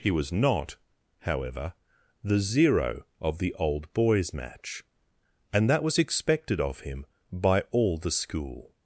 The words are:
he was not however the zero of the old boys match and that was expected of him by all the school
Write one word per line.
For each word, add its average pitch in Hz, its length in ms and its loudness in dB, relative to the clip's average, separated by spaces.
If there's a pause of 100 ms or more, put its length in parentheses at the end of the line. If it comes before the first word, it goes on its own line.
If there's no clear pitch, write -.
he 107 80 0
was 78 220 0
not 95 460 0 (420)
however 65 560 -4 (480)
the 101 160 2
zero 98 640 2 (160)
of 80 180 -2
the 90 220 -2
old 76 340 -2
boys 110 400 2
match - 480 -10 (720)
and 107 160 4
that 151 140 2
was 156 160 2
expected - 600 0
of 69 200 -2
him 69 260 -8 (260)
by 95 380 2
all 101 300 2
the 85 100 -2
school 67 640 -6 (120)